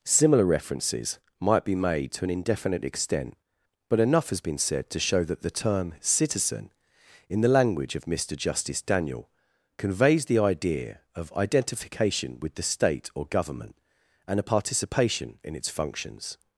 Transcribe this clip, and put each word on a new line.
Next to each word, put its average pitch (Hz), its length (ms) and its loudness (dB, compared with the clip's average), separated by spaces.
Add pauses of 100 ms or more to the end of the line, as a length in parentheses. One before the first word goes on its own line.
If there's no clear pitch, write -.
Similar 147 420 6
references 69 720 -2 (200)
might 101 240 4
be 98 120 0
made 85 380 0
to - 120 -4
an 90 60 -2
indefinite 92 520 -2
extent, 67 520 -4 (520)
but 110 120 4
enough 143 300 4
has 95 120 -4
been 78 160 -4
said 69 320 -2
to 82 100 -4
show 90 240 2
that 80 200 -4
the 82 80 -2
term 95 480 -2
citizen, - 720 -2 (580)
in 104 120 0
the 123 140 6
language 101 400 2
of 69 120 -6
Mister 80 280 -4
Justice - 460 -4
Daniel, 78 480 -2 (480)
conveys 127 480 4
the 117 140 2
idea 80 600 0 (120)
"of 85 200 -10
identification 101 1040 0
with 80 160 -6
the 80 80 -6
state - 500 0
or 73 140 -8
government, 69 500 -4 (500)
and 101 140 0
a 101 40 -2
participation - 1000 -2
in 78 100 -10
its 71 140 -8
functions." - 720 -8 (200)